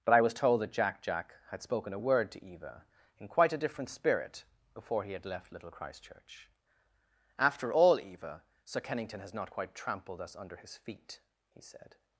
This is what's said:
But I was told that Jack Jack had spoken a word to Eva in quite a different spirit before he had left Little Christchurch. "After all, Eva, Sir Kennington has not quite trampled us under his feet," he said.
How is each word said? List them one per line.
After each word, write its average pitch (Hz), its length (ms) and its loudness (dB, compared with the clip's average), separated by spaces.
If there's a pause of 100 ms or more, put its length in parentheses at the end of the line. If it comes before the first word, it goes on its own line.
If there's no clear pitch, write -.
But 117 80 8
I 117 80 10
was 117 120 4
told 120 280 4
that 110 100 -4
Jack 101 300 0
Jack 85 340 -4 (160)
had 95 100 -10
spoken 104 320 -6
a 101 60 -6
word 117 320 2
to - 140 -16
Eva 78 400 -14 (340)
in 104 80 -14
quite 165 260 4
a 156 40 -4
different 139 340 -4
spirit - 560 -2 (280)
before 107 300 -4
he 98 80 -10
had 95 140 -8
left 90 260 -8
Little 87 180 -14
Christchurch. - 800 -16 (880)
"After 131 360 0
all, 165 280 8
Eva, 87 440 -12 (200)
Sir - 160 -6
Kennington 110 400 -6
has 98 140 -14
not 98 160 -6
quite 92 260 -8
trampled 92 460 -8
us 87 160 -10
under 90 220 -12
his - 180 -18
feet," - 460 -16 (260)
he - 140 -20
said. - 340 -20 (240)